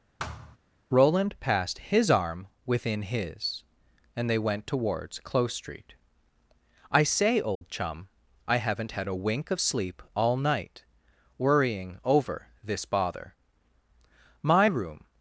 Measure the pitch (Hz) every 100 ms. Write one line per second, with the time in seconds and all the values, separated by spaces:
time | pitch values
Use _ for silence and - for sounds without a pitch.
0 | _ _ - - - - _ _ _ 127
1 | 139 180 202 - - 101 90 - - 208
2 | 208 110 85 87 98 _ - 120 113 107
3 | 98 117 85 - - - _ _ _ _
4 | _ - 120 113 107 104 - 135 110 82
5 | 80 - - 135 120 - - - - -
6 | _ _ _ _ _ _ _ _ - 143
7 | 151 - 208 240 110 95 - - 87 78
8 | 98 _ _ _ - 120 110 101 113 -
9 | 95 92 104 117 - 185 - 127 92 -
10 | - 101 117 127 143 131 - - _ _
11 | _ _ _ - 131 147 131 101 92 90
12 | 123 143 127 82 - _ 101 101 - 101
13 | 90 - - _ _ _ _ _ _ _
14 | _ _ _ _ 147 175 208 151 87 76
15 | - _